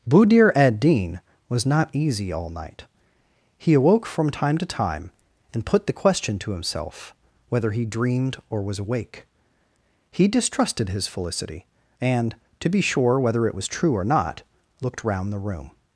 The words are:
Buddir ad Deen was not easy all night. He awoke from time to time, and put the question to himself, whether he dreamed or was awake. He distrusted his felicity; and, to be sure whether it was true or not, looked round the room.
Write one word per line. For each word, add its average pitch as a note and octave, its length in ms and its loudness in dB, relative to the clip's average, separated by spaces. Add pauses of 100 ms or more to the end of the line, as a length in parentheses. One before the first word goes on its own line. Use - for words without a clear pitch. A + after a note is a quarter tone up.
Buddir G#3+ 480 8
ad C3 240 4
Deen G#2 420 0 (260)
was B2 180 -2
not D3 280 2
easy A#2 380 -2
all E2 180 -6
night. D#2+ 360 -12 (720)
He - 160 2
awoke D#3 320 4
from D3+ 240 -2
time D3 280 -2
to E3+ 80 -2
time, E2 460 -6 (420)
and A2+ 120 -6
put - 200 0
the C3+ 80 -4
question A#2 460 -2
to G#2+ 120 -8
himself, E2+ 640 -8 (360)
whether A2+ 220 -2
he A#2 140 -4
dreamed B2 520 -2 (120)
or G#2+ 140 -4
was G2 160 -6
awake. G#2+ 460 -6 (840)
He F#3 160 4
distrusted G#3 640 0
his F#2+ 180 -4
felicity; E2+ 580 -8 (340)
and, B2 360 0 (240)
to E3 100 -2
be F#3+ 120 2
sure B2+ 380 2
whether A#2 260 2
it G#2+ 100 -2
was F#2+ 120 -8
true D#3 280 0
or F#2 80 -2
not, G#2+ 400 -2 (380)
looked - 220 -6
round G2+ 280 -2
the G#2 80 -6
room. F#2+ 320 -8 (240)